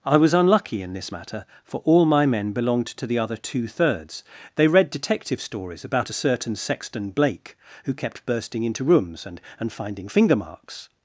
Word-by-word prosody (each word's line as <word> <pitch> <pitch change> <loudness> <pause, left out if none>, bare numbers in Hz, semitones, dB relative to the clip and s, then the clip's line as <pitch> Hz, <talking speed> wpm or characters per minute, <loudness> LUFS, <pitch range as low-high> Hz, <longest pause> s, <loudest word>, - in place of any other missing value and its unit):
I 140 +3 +5
was 160 +2 +5
unlucky 180 - +4
in 90 0 -10
this 95 - -8
matter, - - -10 0.2
for - - -8
all 170 +2 +6
my 145 -1 +5
men 105 -6 0
belonged 120 0 0
to 130 - -8
the 120 0 0
other 115 0 -3
two 115 +1 -5
thirds; 110 - -2 0.3
they 155 0 +5
read 190 +3 +5
detective 145 - -3
stories 90 -7 -9
about - - -2
a - - -6
certain 120 -3 -1
Sexton 100 0 -5
Blake, 145 +7 -1 0.3
who - - -3
kept - - -8
bursting 115 -1 -4
into 115 +3 -3
rooms 135 - +2
and 90 -4 -13 0.2
and 115 -1 -5
finding 100 -2 -9
finger 210 - +4
marks. - - -11
120 Hz, 190 wpm, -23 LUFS, 105-155 Hz, 0.3 s, all